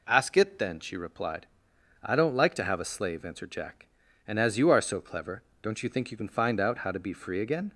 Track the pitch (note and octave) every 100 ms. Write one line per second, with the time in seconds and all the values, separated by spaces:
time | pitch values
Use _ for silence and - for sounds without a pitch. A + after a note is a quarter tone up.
0 | - B2 - F#3 G3 - G2 E2 - F#2+
1 | E2+ - E2+ D#2+ - _ _ _ _ _
2 | - C3 D#3+ B2+ E3+ - F#2+ F2+ F2 -
3 | F#2+ E2 F2 D#2+ - - D#2 - _ _
4 | _ _ - G#2+ A#2 G#2 D#3 C3 - F#2+
5 | - E2+ - F#2 _ _ G#2+ A2 A#2+ C3
6 | A#2+ A2+ G#2 - A#2 G#2+ G2+ A#2+ F#2+ F#2
7 | F#2+ E2+ - F#2 A2 D#3+ G3+